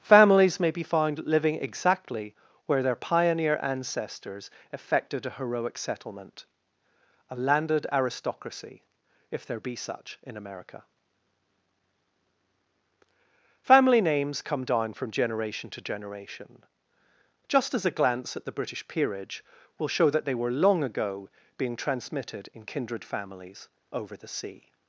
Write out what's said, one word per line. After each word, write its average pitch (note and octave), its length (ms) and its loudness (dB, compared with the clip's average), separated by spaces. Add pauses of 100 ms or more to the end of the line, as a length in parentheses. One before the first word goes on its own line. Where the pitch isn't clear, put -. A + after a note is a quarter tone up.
Families G3 580 8
may E3+ 120 2
be E3 120 -6
found D#3 420 0
living D#3 360 2
exactly A#2 720 -2 (320)
where C#3 160 2
their B2+ 140 0
pioneer E3 640 2
ancestors A#2+ 880 -6 (240)
effected C#3 520 -2
a B2 60 -4
heroic A#2+ 460 -4
settlement G2+ 680 -10 (880)
a B2+ 160 -2
landed D3+ 440 2
aristocracy, - 920 -4 (480)
if - 140 -8
there A#2 160 -6
be B2 120 -6
such - 500 -10
in A#2 120 -12
America. G2+ 480 -12 (2750)
Family C4 400 8
names D3 400 0
come C3 240 -4
down A2+ 260 0
from A2+ 200 -8
generation A2+ 580 -4
to A2+ 120 -12
generation, G#2 840 -12 (840)
just - 260 2
as G3 120 -2
a F3 60 2
glance B2+ 440 0
at - 80 -10
the C3 80 -8
British - 380 -8
peerage G#2 560 -4 (320)
will D#3 100 -4
show D#3+ 220 4
that D3 160 0
they C3+ 100 -2
were A#2+ 160 -2
long E3 320 4
ago G2+ 460 -4 (280)
being A#2+ 200 -4
transmitted B2+ 760 -6
in A2 120 -18
kindred A#2 400 -6
families F#2+ 640 -10 (240)
over G#2 240 -8
the G#2+ 120 -18
sea. - 420 -12 (200)